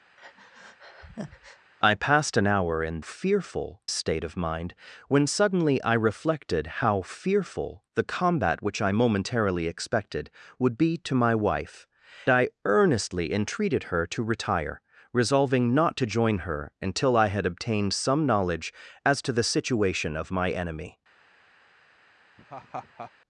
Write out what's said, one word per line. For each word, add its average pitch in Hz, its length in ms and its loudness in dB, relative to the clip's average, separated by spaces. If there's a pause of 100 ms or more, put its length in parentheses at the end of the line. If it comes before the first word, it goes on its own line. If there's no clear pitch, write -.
(1800)
I 107 120 6
passed 143 420 2
an 101 80 4
hour 87 380 2
in 80 160 -4
fearful 87 920 -4
state 80 320 -2
of 80 140 -8
mind, 85 380 -4 (340)
when 143 180 4
suddenly 175 560 2
I 113 120 2
reflected 110 720 0 (140)
how 104 200 2
fearful 90 800 -4 (120)
the 113 100 0
combat 143 580 0
which 101 180 -4
I 98 120 2
momentarily 101 760 2
expected 85 640 -4 (260)
would 123 200 0
be 165 220 0
to - 160 -6
my 117 200 4
wife, 87 500 -2 (440)
I 127 200 4 (160)
earnestly 117 680 2
entreated 113 520 -2
her 85 220 -2
to - 180 -6
retire, 90 560 -2 (320)
resolving 123 640 2
not 156 240 2
to 131 80 0
join 110 320 2
her 78 420 -6
until 117 360 0
I 110 120 6
had 95 180 -2
obtained 101 460 -2
some 143 340 0
knowledge 90 460 0 (320)
as 139 180 2
to 131 100 -2
the 113 120 0
situation 98 720 -2
of 80 160 -8
my 92 180 0
enemy. 80 480 -8 (2250)